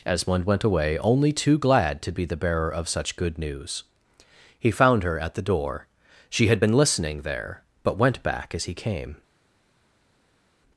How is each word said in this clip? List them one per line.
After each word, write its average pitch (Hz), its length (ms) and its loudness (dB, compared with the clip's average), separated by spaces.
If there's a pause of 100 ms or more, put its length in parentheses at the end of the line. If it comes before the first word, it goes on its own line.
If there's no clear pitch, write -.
Esmond 90 400 0
went 98 180 0
away 78 340 2
only 135 340 4
too 147 260 2
glad 117 440 2
to - 100 -6
be 90 140 -2
the 82 120 -6
bearer 80 340 0
of 82 180 -6
such - 260 -4
good 85 220 -4
news. 71 460 -8 (760)
He 117 140 2
found 127 320 4
her 85 160 -2
at 82 160 -6
the 110 80 -6
door; 76 440 -2 (400)
she 117 200 2
had 110 120 4
been 107 160 2
listening 80 500 2
there, 60 420 -8 (180)
but - 160 -2
went 123 240 2
back 62 320 -4
as 85 100 -6
he 90 100 -8
came. 78 420 -6 (1600)